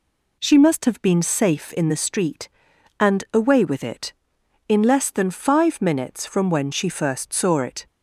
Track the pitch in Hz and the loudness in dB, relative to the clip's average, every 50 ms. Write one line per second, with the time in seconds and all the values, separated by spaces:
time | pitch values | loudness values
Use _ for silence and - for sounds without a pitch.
0 | _ _ _ _ _ _ _ _ - - 302 285 285 320 320 - - 247 208 - | _ _ _ _ _ _ _ _ 0 4 6 6 6 6 4 2 -2 -4 -4 0
1 | - 196 175 170 170 - - - 233 190 156 143 - - - 180 170 156 160 151 | 0 2 2 2 0 -2 -2 0 0 0 0 -2 -6 -10 -4 -2 -2 0 0 -2
2 | - - - 226 185 147 - _ - - _ _ _ _ _ _ _ _ _ _ | -4 -6 -4 -2 -4 -4 -4 _ -18 -20 _ _ _ _ _ _ _ _ _ _
3 | 214 202 196 196 - _ - 220 220 262 277 262 196 143 139 - - 117 - _ | 2 2 2 0 -4 _ -2 0 2 4 4 4 2 0 -2 -6 -6 -10 -10 _
4 | - - _ _ _ _ _ _ _ _ _ _ _ - 214 208 214 233 269 277 | -12 -14 _ _ _ _ _ _ _ _ _ _ _ 0 2 2 4 4 2 2
5 | 262 - _ - 190 190 175 - - - 277 311 330 330 - - 196 175 151 131 | 0 -4 _ -2 -2 -2 -4 -4 -2 0 2 2 2 0 0 0 -2 -2 0 -2
6 | 127 - _ - - - - 202 190 185 170 147 139 139 139 - - 185 - - | -4 -8 _ -14 -16 -6 -4 -2 0 0 0 0 -2 -4 -6 -4 -6 -6 -4 -4
7 | 156 143 131 - - _ - - - 185 165 147 127 120 _ - - _ _ _ | -4 -4 -4 -6 -10 _ -6 -2 0 0 0 0 -2 -4 _ -14 -18 _ _ _